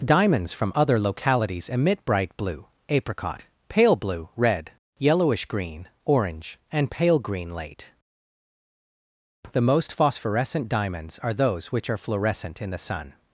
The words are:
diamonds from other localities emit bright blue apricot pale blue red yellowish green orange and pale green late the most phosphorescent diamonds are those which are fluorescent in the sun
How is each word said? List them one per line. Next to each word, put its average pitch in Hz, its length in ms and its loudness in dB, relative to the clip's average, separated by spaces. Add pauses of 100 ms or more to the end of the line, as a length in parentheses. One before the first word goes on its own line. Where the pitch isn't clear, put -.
diamonds 151 480 4
from 101 240 -2
other 135 240 4
localities 101 680 0
emit 143 360 0
bright 95 300 0
blue 90 300 -6 (240)
apricot 107 540 -2 (260)
pale 220 260 6
blue 90 400 -6
red 104 360 0 (260)
yellowish 151 480 2
green 87 420 -6 (180)
orange 98 520 0 (140)
and 147 180 0
pale 170 300 2
green 90 340 -6
late 78 380 -12 (1600)
the 123 100 2
most 135 320 2
phosphorescent 127 760 0
diamonds 95 520 -4
are 113 160 -4
those 101 360 -2
which 120 160 -2
are 113 100 -2
fluorescent 101 680 -4
in 95 80 -6
the 90 80 -6
sun 78 340 -8 (220)